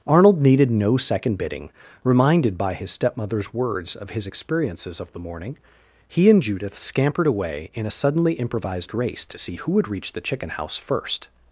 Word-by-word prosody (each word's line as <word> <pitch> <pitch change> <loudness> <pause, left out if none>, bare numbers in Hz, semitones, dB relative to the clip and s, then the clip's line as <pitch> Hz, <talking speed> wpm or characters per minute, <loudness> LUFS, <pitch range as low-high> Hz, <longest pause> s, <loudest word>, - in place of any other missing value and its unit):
Arnold 175 +3 +7
needed 135 -1 +5
no 110 +2 +2
second 125 -4 +1
bidding, - - -8 0.3
reminded 130 - +3
by 95 0 -3
his 90 +1 -5
stepmother's 105 -2 -2
words 115 -8 -3
of 100 -2 -14
his 110 -3 -6
experiences 95 - -3
of - - -12
the - - -14
morning. 85 0 -11 0.5
He 185 +6 +4
and 205 -4 +7
Judith 100 -4 -6
scampered 145 +4 +3
away 80 - -3
in 110 -2 -7
a 105 - 0
suddenly 165 +9 +4
improvised 105 - -4
race 120 0 -2
to - - -12
see 90 - +2
who 160 - -6
would 210 0 +1
reach 95 -3 -5
the - - -10
chicken - - -6
house - - -5
first. - - -3
115 Hz, 180 wpm, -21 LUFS, 95-140 Hz, 0.5 s, Arnold